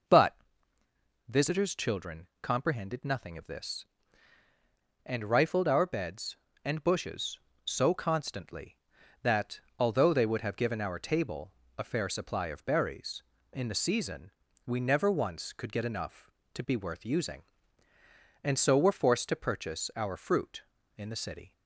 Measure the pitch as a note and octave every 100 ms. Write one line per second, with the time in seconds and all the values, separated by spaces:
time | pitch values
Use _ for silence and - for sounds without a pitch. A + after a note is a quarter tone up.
0 | _ E3+ F#2 _ _ _ _ _ _ _
1 | _ _ - B2+ D3 F3+ G3+ - - G2
2 | F2 E2 F#2+ _ - B2 E3 B2 F#2+ B2
3 | C#3 C3 F2+ E2 - D2+ - - - _
4 | _ _ _ _ _ _ _ _ _ _
5 | - B2 G#2 A#2+ D#3+ F#3 E3+ C#3 F3+ A2
6 | F2 G2 - - _ _ C#3 D#3 - F3+
7 | - E2 - - _ _ - - C3+ F#3
8 | - D#3+ - G2+ E2 D#2+ - _ _ _
9 | - _ B2 G#2+ - - _ - A#2+ A2
10 | D#3+ C#3+ A2 A2 G#2+ G2 A#2+ A2+ G2+ F2
11 | - D#3 C#3 D2+ F#2+ _ _ - - A#2
12 | G2 - - G2+ F2 D2 - D#3 G2 C2+
13 | - - _ _ _ - B2 G2+ - A3
14 | C3+ D2+ D2+ _ _ _ - B2 B2 C#3+
15 | G3+ F3+ G2+ E2 - - G#2+ A#2 A#2 G2+
16 | D#2+ - - _ _ - C3 A#2+ F#2 E2
17 | G#2+ D#3+ D3+ C#2 _ _ _ _ _ _
18 | _ - _ _ D3 C3+ - C3+ F3+ -
19 | C3 A#2+ - D#3+ - G#2 - D#2+ - -
20 | G#2 F#2 - E3 - - _ _ _ -
21 | G#2 A2+ - D#2+ F#2 _